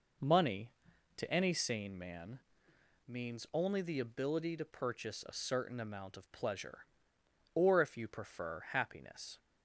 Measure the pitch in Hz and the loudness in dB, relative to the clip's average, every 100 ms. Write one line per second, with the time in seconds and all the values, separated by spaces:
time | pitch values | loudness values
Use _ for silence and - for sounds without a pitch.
0 | _ _ 139 175 147 98 117 _ - - | _ _ 6 6 6 0 -8 _ -20 -20
1 | _ - - 165 185 165 - 110 101 95 | _ -6 0 2 4 2 0 -2 -2 -6
2 | 87 87 87 127 _ _ _ - _ _ | -8 -8 -10 -12 _ _ _ -20 _ _
3 | - 123 120 117 - 156 185 202 170 143 | -8 -4 -4 -6 -2 0 2 0 0 -2
4 | 117 113 135 160 165 165 151 - 127 113 | -2 0 0 0 0 -4 -6 -2 -2 -2
5 | 110 - - - - 127 - 120 110 101 | -6 -6 -8 -8 0 0 0 -4 -6 -6
6 | 95 98 - - 117 98 - - - _ | -8 -12 -16 -2 -2 -2 -6 -12 -20 _
7 | _ _ _ _ _ 160 185 185 147 120 | _ _ _ _ _ 6 8 8 6 0
8 | 110 - 101 - 85 82 - 135 117 76 | -6 -6 -8 -6 -4 -4 -2 0 0 -6
9 | 55 - - - _ _ | -14 -12 -12 -14 _ _